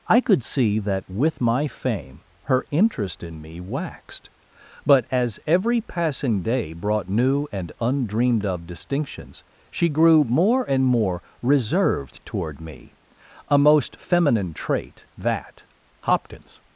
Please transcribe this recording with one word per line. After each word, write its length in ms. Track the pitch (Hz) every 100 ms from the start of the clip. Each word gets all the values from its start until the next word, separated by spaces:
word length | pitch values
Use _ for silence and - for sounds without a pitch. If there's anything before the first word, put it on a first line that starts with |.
| -
I 120 | 220
could 240 | - 170
see 360 | - - 113 104
that 300 | 104 95 -
with 320 | 95 151 -
my 260 | 120 123 151
fame, 540 | - 131 104 67 - _ _
her 220 | - 127 -
interest 520 | 147 220 - 98 -
in 160 | 82 80
me 220 | 78 85
waxed; 680 | 90 131 175 - - - - _ _ _ - -
but 220 | - 135 -
as 280 | 127 123 -
every 340 | - 180 214 240
passing 640 | - 175 170 139 131 104
day 320 | 87 127 82
brought 340 | 82 101 107 92
new 400 | 104 127 139 147
and 200 | 101 87 -
undreamed 640 | 117 143 113 107 127 113
of 220 | 98 90
distinctions 760 | 85 85 - 139 151 - 71 - _ _ _
she 200 | - 170
grew 340 | 147 165 160
more 400 | 151 196 196 254
and 200 | 208 135
more 360 | 131 123 98 87 - _
reserved 840 | 120 143 110 170 175 78 69 -
toward 340 | - 104 80 73
me 360 | 80 65 57 _ _ _ - - -
a 120 | 143
most 360 | 147 151 - -
feminine 560 | - 175 160 113 92
trait 520 | 78 - 131 64 - - -
that, 480 | 101 104 - - - _ _ _
Hopkins. 600 | - - - - - - _